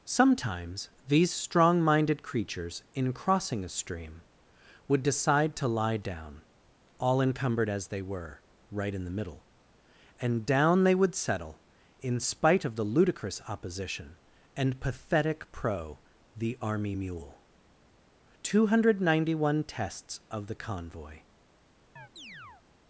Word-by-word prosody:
Sometimes 100 - +2 0.2
these 160 +5 +5
strong 170 0 +4
minded 155 -1 +3
creatures, 90 -7 -5
in 130 -2 -1
crossing 150 - 0
a 90 - -10
stream, 85 0 -7 0.6
would 140 -1 +2
decide 145 +2 +3
to 140 -3 -1
lie 110 -1 0
down, 80 -7 -10 0.6
all 130 +1 +3
encumbered 125 -4 +1
as 100 -2 -4
they 100 -2 -6
were, 90 -5 -9 0.3
right 100 -1 -4
in 95 -2 -6
the 90 - -8
middle, 95 -5 -8 0.7
and 120 -3 -1
down 155 - +5
they 185 0 +6
would 190 -1 +3
settle 85 - -3 0.4
in 125 -2 -2
spite 160 +8 +3
of 125 -7 -4
the 115 - -2
ludicrous 110 - +1
opposition 95 -3 -8 0.4
and 130 -1 -1
pathetic 150 +4 -1
pro 90 - -5 0.4
THE 115 +3 -4
ARMY 105 -3 -3
MULE. 95 -3 -9 1.0
Two 215 +2 +4
hundred 225 -1 +5
ninety 160 -2 +2
one 150 0 +2
tests - - -8
of 105 -2 -7
the 110 - -7
convoy. 85 -7 -11
120 Hz, 125 wpm, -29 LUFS, 95-155 Hz, 1.0 s, they